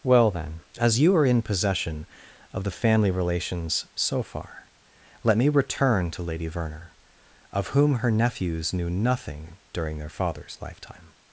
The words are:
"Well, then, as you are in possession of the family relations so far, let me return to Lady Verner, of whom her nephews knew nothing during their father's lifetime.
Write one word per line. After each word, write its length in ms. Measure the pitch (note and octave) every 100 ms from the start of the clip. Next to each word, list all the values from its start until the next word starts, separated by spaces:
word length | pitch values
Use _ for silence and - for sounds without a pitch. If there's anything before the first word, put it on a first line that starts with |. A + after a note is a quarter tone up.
"Well, 280 | C3 B2 A2+
then, 300 | F2+ D#2 D#2+ - -
as 200 | A#2+ A2+
you 160 | D#3+
are 120 | F#3+ C#3
in 160 | B2
possession 640 | - F#2+ G2+ F#2 - D#2 D#2 - - - -
of 100 | A2
the 80 | G2
family 400 | - A2+ A2 G#2
relations 760 | F2+ F2 F2 - F2 E2 - -
so 300 | - - C3+
far, 480 | - - - - - _ _ _ - -
let 140 | A2+ G#2+
me 100 | C#3
return 640 | C#3+ - - C3+ G#2 F2
to 120 | -
Lady 240 | E2+ E2 D#2+
Verner, 480 | E2+ D#2+ D#2 E2 - _ _ _ _ _
of 180 | G2+ G2
whom 260 | C3+ D3
her 160 | B2+ A#2+
nephews 640 | A2 A#2+ - F2+ E2 D#2+
knew 160 | F2+ E2+
nothing 680 | F2+ A#2 C3 - D2 D#2+ E2 _
during 260 | F2 D#2 D2+
their 100 | D2+
father's 480 | - F#2 D#2 - -
lifetime. 540 | D2+ - - - E2+ _ _